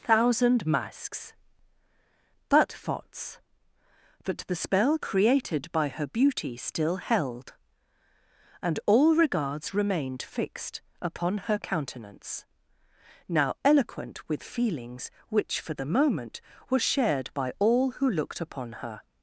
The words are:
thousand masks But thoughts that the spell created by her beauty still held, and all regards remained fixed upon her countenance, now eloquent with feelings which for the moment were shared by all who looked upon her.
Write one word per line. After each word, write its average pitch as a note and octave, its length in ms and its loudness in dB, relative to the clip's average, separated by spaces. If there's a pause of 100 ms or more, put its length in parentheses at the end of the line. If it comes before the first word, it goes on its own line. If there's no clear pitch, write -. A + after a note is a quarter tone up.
thousand A#3+ 600 4
masks - 680 -4 (1120)
But C#4+ 220 6
thoughts - 680 -8 (840)
that F3 240 -4
the F3+ 80 -2
spell A3 440 2
created G#3 760 2
by D3+ 160 2
her D3 180 -4
beauty A3+ 480 0
still D#3+ 420 -2
held, C#3 560 -2 (1080)
and E3 220 0
all C#4+ 300 6
regards D3+ 580 0
remained F3 500 -2
fixed - 580 -8 (200)
upon F3+ 360 -2 (120)
her G#3 100 2
countenance, C3 880 -8 (840)
now D3+ 280 2 (100)
eloquent F3+ 640 0
with D3+ 120 -2
feelings B2+ 720 -4 (160)
which - 320 -2
for - 140 -8
the C3+ 120 -6
moment F3 540 0 (300)
were B3+ 100 2
shared D#3+ 540 0
by C3 260 -2
all A#3+ 320 4
who C4+ 180 -2
looked E3 300 -2
upon B2 420 -6
her. A2+ 200 -8 (220)